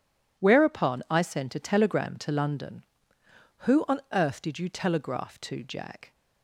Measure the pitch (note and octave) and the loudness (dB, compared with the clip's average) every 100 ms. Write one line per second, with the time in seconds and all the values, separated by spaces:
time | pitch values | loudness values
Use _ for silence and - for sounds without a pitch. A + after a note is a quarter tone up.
0 | _ _ _ _ F#3+ B3+ D#4 - D3 B2 | _ _ _ _ 6 6 6 2 -2 -2
1 | - D#3+ F3 D#3 C3 D3+ - G#3 G#3+ D3+ | 0 0 0 -4 -6 -8 0 2 4 2
2 | - - - D3 D3 C#3+ C#3+ F3 _ _ | -4 -8 -4 -2 -2 -4 -8 -14 _ _
3 | _ _ _ - _ _ - C#4+ - C4+ | _ _ _ -20 _ _ 2 4 4 -4
4 | _ G3 D3+ - D#3+ C#3+ F3 - F#3+ E3+ | _ 0 0 0 -8 -6 -8 -2 0 0
5 | - B2+ - - - C3+ C3 - G1+ - | -2 -6 -8 -14 -10 -10 -8 -10 -10 -14
6 | - _ _ _ | -20 _ _ _